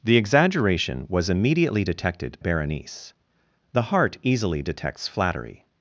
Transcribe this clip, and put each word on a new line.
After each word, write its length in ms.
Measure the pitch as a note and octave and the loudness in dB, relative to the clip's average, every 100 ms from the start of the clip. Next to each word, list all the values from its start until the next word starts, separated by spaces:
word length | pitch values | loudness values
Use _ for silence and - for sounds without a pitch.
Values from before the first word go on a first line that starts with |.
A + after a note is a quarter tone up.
The 140 | A2+ A#2 | 6 4
exaggeration 880 | G#2 C#3 F3+ F#3 G#2 F2 - B1+ - | 6 4 4 2 2 2 -2 -6 -2
was 200 | F#2 F2 | -2 2
immediately 560 | F2+ A#2+ D#3+ E3 G#2+ | 2 2 2 2 0
detected 540 | F#2 E2+ F#2 - B1+ - | -2 -2 -4 -4 -10 -6
Berenice: 760 | F2 E2 D2 D2 - - - _ _ _ _ _ _ | -2 -2 -2 -6 -10 -18 -20 _ _ _ _ _ _
the 100 | B2 A#2 | -2 0
heart 260 | G3 A#2+ - | 0 0 0
easily 400 | B2+ B2+ G#2 D#2 | -2 0 0 -2
detects 460 | D2 D#2 C#2+ - - | -4 -6 -8 -8 -8
flattery. 580 | - F#2 C#2+ A1+ - _ _ | -2 -2 -2 -10 -16 _ _